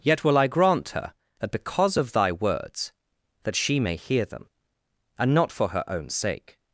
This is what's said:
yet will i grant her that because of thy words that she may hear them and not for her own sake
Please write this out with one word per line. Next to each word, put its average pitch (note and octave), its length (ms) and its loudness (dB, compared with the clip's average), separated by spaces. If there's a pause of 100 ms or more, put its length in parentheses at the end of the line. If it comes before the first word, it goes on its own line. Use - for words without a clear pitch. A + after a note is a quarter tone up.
yet D#3 220 2
will C#3+ 140 4
i C#3 100 4
grant E3 420 2
her - 240 -8 (260)
that G#2+ 140 -4
because F#3+ 460 0
of C3 140 -2
thy G2 200 2
words F#2 600 -4 (520)
that G#2 120 -4
she C#3+ 240 0
may F2+ 160 0
hear A#2+ 300 -2
them - 220 -16 (720)
and B2+ 160 2
not E3 180 2
for G2 180 -2
her F#2 180 -2
own E2 220 -6
sake - 500 -6 (140)